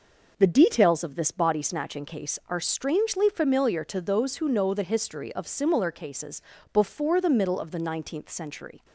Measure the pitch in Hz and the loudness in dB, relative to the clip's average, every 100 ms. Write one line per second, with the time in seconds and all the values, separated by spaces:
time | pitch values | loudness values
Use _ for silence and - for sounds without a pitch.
0 | _ _ _ _ 190 196 370 - 180 160 | _ _ _ _ 4 8 6 8 4 4
1 | 156 151 - - 165 156 147 165 143 143 | -2 -4 -6 0 0 0 -4 -6 -6 -8
2 | 147 160 151 - - 175 - - 269 349 | -10 -10 -8 -10 -6 -6 -4 -4 0 0
3 | 440 370 415 - 277 262 269 165 - 190 | 0 2 0 2 2 4 2 0 -4 -4
4 | 175 202 262 - 311 226 190 196 175 220 | 0 0 0 -2 0 2 2 0 -2 -2
5 | - 147 135 - 180 - 294 302 190 - | -2 -8 -8 -8 -8 -2 0 2 0 -4
6 | 147 135 147 151 - - - 208 208 - | -12 -10 -12 -12 -18 -20 0 0 0 -2
7 | 302 359 349 240 185 180 160 170 165 160 | 0 2 4 2 2 -2 -4 -4 -4 -4
8 | 151 156 - - 156 - 139 - _ | -6 -10 -10 -10 -10 -10 -16 -18 _